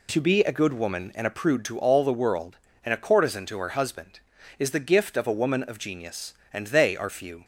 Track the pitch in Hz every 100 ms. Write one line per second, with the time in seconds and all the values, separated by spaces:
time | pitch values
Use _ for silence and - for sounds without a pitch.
0 | - 160 160 202 139 131 151 123 110 90
1 | 92 - 110 - 170 131 104 113 123 139
2 | 139 120 120 90 85 _ _ _ 117 117
3 | - 214 151 98 92 104 90 139 131 -
4 | 82 - _ _ - - 135 156 131 190
5 | 202 123 117 107 127 131 - 107 107 90
6 | 85 - - _ _ 101 104 147 123 95
7 | 101 - 90 85